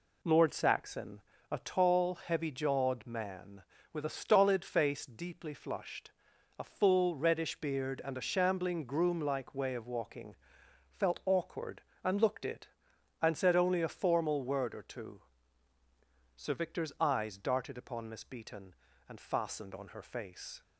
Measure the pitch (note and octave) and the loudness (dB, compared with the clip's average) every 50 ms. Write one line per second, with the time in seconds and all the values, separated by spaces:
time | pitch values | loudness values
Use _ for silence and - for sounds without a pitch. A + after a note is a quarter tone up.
0 | _ _ _ _ _ E3 D#3+ D#3+ E3 D3+ - - - C#3 A2 - - - - - | _ _ _ _ _ 4 6 6 6 6 2 2 2 2 2 2 -2 -8 -8 -8
1 | A2 G#2+ G#2+ G#2 _ _ _ _ _ _ D3+ C#3 _ - - F#3+ F#3 F3+ F3+ F3+ | -8 -8 -12 -14 _ _ _ _ _ _ -6 -6 _ -4 2 4 4 4 4 2
2 | F3+ F3+ F3+ - - - E3+ D#3+ D#3+ D#3+ B2+ - D3 D3 C#3 C3+ C3 C3 B2+ A#2 | 2 0 -4 -8 -4 -4 -2 -2 -2 -4 -4 -2 0 0 2 2 2 0 -2 -2
3 | - A#2+ A#2 A2+ G#2+ G2+ F#2+ F#2 G2+ G2+ G2+ G2 - _ _ - _ _ - D#3 | -8 -8 -4 -4 -4 -4 -6 -10 -12 -14 -16 -18 -20 _ _ -20 _ _ -8 -6
4 | C3+ D3+ - - - - A3 F#3+ G3 G3 F#3+ F#3 - - - E3+ D3+ D3 C#3+ - | -6 -4 -6 -8 4 6 6 8 8 6 4 0 -2 0 0 2 2 2 0 -4
5 | - - A#2 G#2+ E3+ F3+ E3+ _ - D#3 D3 - - D3 A2+ G2 G#2 - - - | -10 -14 -10 -10 -10 -10 -10 _ -10 -10 -10 -8 -6 -6 -6 -6 -6 -10 -14 -14
6 | _ - _ _ _ _ _ _ _ _ _ - C3+ - - - G#3+ F#3+ F#3 F#3 | _ -18 _ _ _ _ _ _ _ _ _ -12 -12 -12 -2 4 4 6 6 6
7 | F3+ F3+ E3+ C3+ C#3+ E3 E3 D#3+ D#3+ - - _ - D3 C3+ C3+ C3 C3 C3 A#2+ | 4 2 0 2 2 2 4 4 0 -4 -4 _ -2 -2 0 0 -2 -2 -4 -4
8 | - C#3 C3 B2 - - - F#3+ F#3 F#3 F#3+ F3+ F3+ F3+ F3 E3+ C#3 A#2 C3+ D#3 | -6 -6 -6 -6 -6 -2 2 4 4 4 4 2 0 -2 -2 -2 -4 -2 0 2
9 | F3 F3 F3 E3+ D3+ C#3+ C#3 C3+ C3 - - C3+ C3+ C3 B2+ A#2+ A2 A#2+ B2 A#2+ | 2 2 2 0 0 0 -2 -2 -4 -6 -4 -2 -2 -2 -2 -4 -6 -4 -4 -4
10 | A2 - - A#2+ A2+ G#2+ G2+ _ _ _ - - - - - _ _ _ _ - | -4 -6 -10 -12 -12 -12 -14 _ _ _ -20 -20 -20 -20 -20 _ _ _ _ 0
11 | G#3 F3+ F3+ - _ F#3 F#3+ F#3 - _ - A#2+ - G#2 G2+ - _ _ _ _ | 0 0 0 0 _ 2 2 2 2 _ -8 -8 -8 -8 -10 -12 _ _ _ _
12 | - F#3 F#3+ F#3 G#3+ G3+ - - - B2+ A#2 - - - _ _ _ _ _ _ | -2 -2 2 4 2 2 2 -2 -6 -6 -6 -8 -14 -20 _ _ _ _ _ _
13 | _ _ _ _ - D#3+ D#3+ - - F3+ E3+ F3+ F3 F3+ F3+ F3 E3 D3+ - - | _ _ _ _ 2 2 2 4 4 4 6 6 4 4 2 0 0 -2 -4 0
14 | - F3+ E3+ E3+ E3 D#3 D3+ C#3+ B2+ B2 C#3 C#3 C3 A2+ G#2+ A2 G2+ - - B2+ | 2 4 4 4 2 2 0 0 0 0 0 0 0 -2 -4 -8 -12 -12 -12 -10
15 | A2 G#2+ G#2+ G2+ _ _ _ _ _ _ _ _ _ _ _ _ _ _ _ _ | -10 -10 -12 -16 _ _ _ _ _ _ _ _ _ _ _ _ _ _ _ _
16 | _ _ _ _ _ _ _ - - - C#3 - E3+ - - - D#3+ D3 - _ | _ _ _ _ _ _ _ -12 -6 -6 -4 -4 -4 -6 -4 -6 -6 -6 -2 _
17 | E3 D3 C3+ A2+ G#2+ A2 G2 G2 - D3 B2+ C3 B2 - A#2+ A2+ - - B2+ A#2 | 0 0 2 0 -2 -4 -8 -6 -2 -2 -2 -2 -2 -6 -12 -12 -10 -8 -8 -8
18 | A2+ A2 A2 A2 - _ C3+ A#2+ A2 - B2 G2+ G2 F#2 F2+ _ _ _ _ _ | -8 -8 -10 -12 -12 _ -12 -12 -12 -12 -14 -14 -14 -16 -20 _ _ _ _ _
19 | _ - A#2+ G#2+ - - - B2+ A2 G#2 - - G#2 G2 F#2+ F#2 G2+ F#2 - A2 | _ -16 -16 -16 -6 -4 -2 -2 -2 -4 -8 -10 -10 -10 -10 -12 -12 -12 -14 -14
20 | - - - B2 G#2+ F#2 F2+ - - - - - _ _ _ | -14 -8 -8 -8 -8 -8 -12 -14 -14 -14 -14 -16 _ _ _